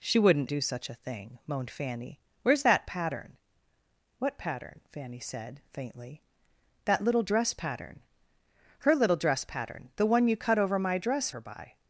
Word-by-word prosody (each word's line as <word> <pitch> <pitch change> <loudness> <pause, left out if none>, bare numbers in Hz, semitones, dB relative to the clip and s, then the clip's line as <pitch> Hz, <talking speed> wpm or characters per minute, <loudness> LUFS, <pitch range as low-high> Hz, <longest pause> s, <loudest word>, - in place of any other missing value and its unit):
"She - - +3
wouldn't 175 - +6
do 145 +2 -3
such 125 -2 -2
a 120 - -10
thing," 115 0 -11
moaned 135 -5 -5
Fanny. 125 0 -8 0.2
"Where's 275 +3 +5
that 240 -4 +5
pattern?" 170 -4 -5 0.8
"What - - -2
pattern?" - - -7
Fanny 125 -4 -10
said, 120 +3 -9
faintly. 125 +2 -12 0.6
"That 205 -1 +3
little 235 0 +3
dress 225 +4 +2
pattern. - - -8 0.8
Her 300 +3 +6
little 225 - +4
dress 135 -4 +1
pattern, 120 +3 -8
the 210 - +3
one 235 +2 +5
you 225 - +3
cut 225 0 +2
over 195 -1 +2
my 185 -1 0
dress 260 +7 -1
her - - -10
by." - - -15
165 Hz, 165 wpm, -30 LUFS, -, 0.8 s, wouldn't